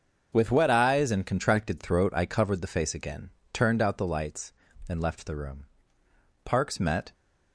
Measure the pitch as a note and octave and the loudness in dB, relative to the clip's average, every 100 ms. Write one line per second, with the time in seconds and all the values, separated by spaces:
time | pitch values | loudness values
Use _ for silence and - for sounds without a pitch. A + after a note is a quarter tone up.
0 | _ _ _ A2+ A2+ B2+ D#3+ A#2 B2 C#3+ | _ _ _ 0 4 4 4 4 4 4
1 | C#3 G2 F#2 F#2+ - G#2+ - F2 - F2 | 2 0 0 0 2 2 0 -8 0 2
2 | F#2+ E2 F2 - G2+ F#2 E2+ F2+ D#2+ D2+ | 2 0 0 0 0 0 -2 -2 -2 -4
3 | - D#2 F2+ _ _ - A#2 A2+ G#2 - | -8 -10 -14 _ _ 0 2 2 0 0
4 | F#2+ D#2 D#2 - - _ _ - - E2+ | -2 -2 -4 -8 -16 _ _ -16 -6 -2
5 | D#2+ - - D2+ C#2+ C#2 C#2 _ _ _ | -2 -4 -10 -8 -8 -12 -18 _ _ _
6 | _ _ _ _ - B2 C#3+ - E2+ E2 | _ _ _ _ -2 0 0 0 0 0
7 | - _ _ _ _ | -4 _ _ _ _